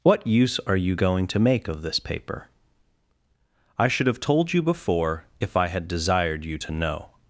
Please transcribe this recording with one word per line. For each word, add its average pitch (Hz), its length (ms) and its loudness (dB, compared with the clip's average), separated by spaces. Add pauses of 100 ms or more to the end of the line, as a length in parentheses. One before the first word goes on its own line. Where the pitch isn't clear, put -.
"What 190 220 4
use 120 360 2
are 95 160 0
you 92 180 0
going 92 340 0
to 104 120 -2
make 120 280 2
of 78 140 -6
this 80 180 -6
paper?" - 500 -10 (1300)
"I 123 120 2
should 127 180 0
have 123 140 0
told 165 320 0
you 175 80 2
before, 85 640 -2 (140)
if - 180 -2
I 90 120 2
had 85 180 -6
desired 85 580 -2
you 78 140 -8
to - 160 -10
know. 78 380 -4 (180)